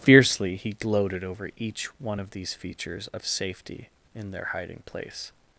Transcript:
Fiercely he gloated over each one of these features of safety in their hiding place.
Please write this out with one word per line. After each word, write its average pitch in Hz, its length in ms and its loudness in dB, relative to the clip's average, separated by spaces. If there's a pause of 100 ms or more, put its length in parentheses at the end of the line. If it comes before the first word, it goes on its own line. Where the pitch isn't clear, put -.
Fiercely 123 540 8
he 104 240 -8
gloated 98 440 0
over 92 360 -10
each 110 280 -8 (140)
one 107 180 -6
of 98 120 -10
these 92 240 -10
features 90 580 -10
of - 140 -10
safety - 640 -8 (260)
in 104 160 -10
their 90 220 -8
hiding 85 320 -10
place. - 460 -12 (260)